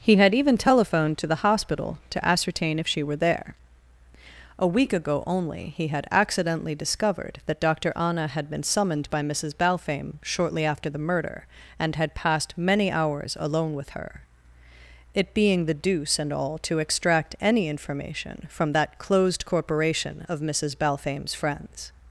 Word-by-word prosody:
He 220 -1 +8
had 200 0 +8
even 275 0 +5
telephoned 175 - +4
to 170 - -3
the 160 +5 0
hospital 160 -9 +1
to - - -4
ascertain 170 -2 +2
if 160 - -5
she 155 - +1
were 145 0 -3
there. 170 +3 0 1.0
A - - +1
week 240 +8 +3
ago 150 -6 0
only 175 -3 -4
he 160 - -2
had 145 -2 -4
accidentally 170 -6 +2
discovered 195 0 -2
that 155 0 -4
Doctor 160 -1 +1
Anna 170 -2 -1
had 150 0 -5
been 150 - -6
summoned 155 -4 +1
by 150 - 0
Missus 150 +1 -3
Balfame 175 -4 -1
shortly 165 -3 -1
after 150 +1 -2
the 145 -1 -8
murder 165 - -3 0.3
and 160 -1 -1
had 155 -1 -2
passed 155 -4 0
many 190 +3 +3
hours 155 -4 -2
alone 160 0 -1
with 140 -1 -9
her; 70 +1 -12 0.9
"it 195 -2 -1
being 200 -5 +4
the 160 - +1
deuce 155 -1 +1
and 150 -2 -4
all 155 +3 -3
to 165 -1 0
extract 160 +1 +2
any 210 -2 +3
information 145 +2 -8
from 155 -2 -2
that 155 -1 +1
closed 185 -3 +2
corporation 160 -1 -1
of 170 -4 -5
Missus 150 -1 -1
Balfame's 140 0 -2
friends." 150 -3 -6
160 Hz, 165 wpm, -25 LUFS, 150-180 Hz, 1.0 s, He